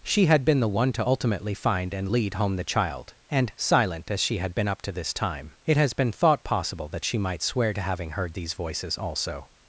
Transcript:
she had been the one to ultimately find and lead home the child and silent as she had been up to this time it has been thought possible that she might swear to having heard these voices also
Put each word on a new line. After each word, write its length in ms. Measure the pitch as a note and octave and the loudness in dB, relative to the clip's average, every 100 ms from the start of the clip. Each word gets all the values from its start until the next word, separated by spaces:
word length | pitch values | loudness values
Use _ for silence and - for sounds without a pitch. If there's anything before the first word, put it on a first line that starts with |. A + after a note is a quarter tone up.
she 220 | - - | 0 4
had 180 | E3 D#3 | 6 6
been 180 | C3 C#3+ | 6 4
the 120 | A2+ | 2
one 200 | G2+ C3 | 2 0
to 140 | B2 | 0
ultimately 500 | A2+ C3+ B2 G2 G#2+ | 0 2 2 0 -4
find 380 | G2 A#2+ F#2 F2+ | -2 0 0 -2
and 200 | F#2+ G2 | -4 0
lead 240 | A#2+ G2+ | 0 0
home 220 | F2+ G2+ F#2 | 0 0 0
the 80 | |
child 500 | E2+ - F2+ C2+ - - _ | 0 0 0 -4 -12 -20 _
and 200 | C#3+ A#2+ | 0 0
silent 560 | - - D3+ G#2 E2 - | -2 2 4 4 -2 -4
as 80 | G2+ | -2
she 200 | - G2+ | -2 -2
had 140 | F#2 | -2
been 140 | G2 G#2 | 0 -2
up 160 | G2 | -2
to 100 | - | -4
this 220 | F2+ D#2+ | -4 -6
time 400 | - G2 D2+ D2 - - | -2 -4 -4 -10 -8 0
it 100 | D3 | 2
has 160 | C#3 | 2
been 180 | - B2 | 2 -2
thought 320 | - E3+ D3 | 4 4 4
possible 460 | - G#2 - D#2 D#2 | 2 -2 -2 -6 -6
that 160 | E2+ | -6
she 120 | - A2+ | -2 -2
might 260 | G2 E2+ | -2 -2
swear 300 | - B2+ A2 | -2 0 0
to 100 | G2 | 0
having 280 | F#2+ F2+ E2+ | -2 -4 -4
heard 240 | D#2+ F2+ | -4 -4
these 200 | D#2+ E2+ | -4 -6
voices 440 | - E2 E2+ E2+ - | -6 -4 -4 -6 -4
also 520 | F2 D#2 - C#2+ - _ | -4 -4 -4 -6 -12 _